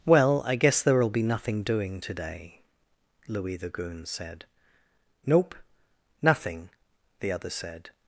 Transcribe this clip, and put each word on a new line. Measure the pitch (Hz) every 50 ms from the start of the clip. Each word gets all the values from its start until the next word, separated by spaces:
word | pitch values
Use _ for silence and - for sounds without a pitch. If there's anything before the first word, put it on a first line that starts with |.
| _
"Well, | 160 165 151 131 135 143 143 -
I | 117 131
guess | 120 151 143 135 -
there'll | - 143 131 127 120 110
be | 107 117 110
nothing | 113 117 110 - - 107 107 101
doing | 117 113 107 101 95 95 92
today," | - - - 87 82 80 80 82 80 82 - _ _ _ _ _ _ _ _ _ _ _ _ _ _
Louis | - 110 104 92 92 92
the | 85 90 87
Goon | - - 90 85 85 82 80
said. | - - - 87 82 82 82 - _ _ _ _ _ _ _ _ _ _ _ _ _ _ _ _
"Nope, | 135 151 175 185 - - - - _ _ _ _ _ _ _ _ _ _ _
nothing," | - 160 151 - - 98 82 82 85 92 _ _ _ _ _ _ _ _ _ _
the | - 98
other | 90 87 - 90
said. | - - - 85 82 85 - - _ _ _